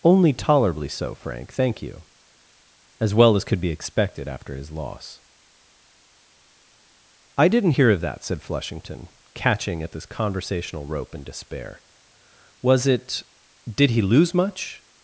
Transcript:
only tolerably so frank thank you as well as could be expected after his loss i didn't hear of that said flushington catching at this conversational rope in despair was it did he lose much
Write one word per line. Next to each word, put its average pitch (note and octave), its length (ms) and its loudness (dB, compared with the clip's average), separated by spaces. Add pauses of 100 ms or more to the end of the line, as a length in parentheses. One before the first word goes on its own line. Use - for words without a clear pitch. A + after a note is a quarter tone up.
only F3 300 6
tolerably F#2 560 2
so A#1+ 240 -6
frank - 400 -10
thank C3 280 -2
you B1+ 220 -12 (960)
as G#2+ 140 0
well A2+ 220 6
as G2 100 0
could F#2 160 -2
be F2 80 -2
expected D#2+ 580 -4
after C#2 280 -10
his C#2+ 160 -12
loss C#2 500 -12 (2250)
i D3 100 6
didn't G3+ 240 4
hear C3 200 4
of F#2 100 4
that D2 240 -8
said E2 180 -6
flushington D2+ 680 -10 (240)
catching G2+ 480 -2
at D#2+ 100 -8
this D#2+ 140 -12
conversational F#2 800 -6
rope D2 280 -8
in D2 100 -12
despair B1 580 -14 (800)
was B2+ 240 4
it - 380 0 (480)
did C#3 180 4
he A2+ 120 2
lose B2 320 4
much - 520 -4 (180)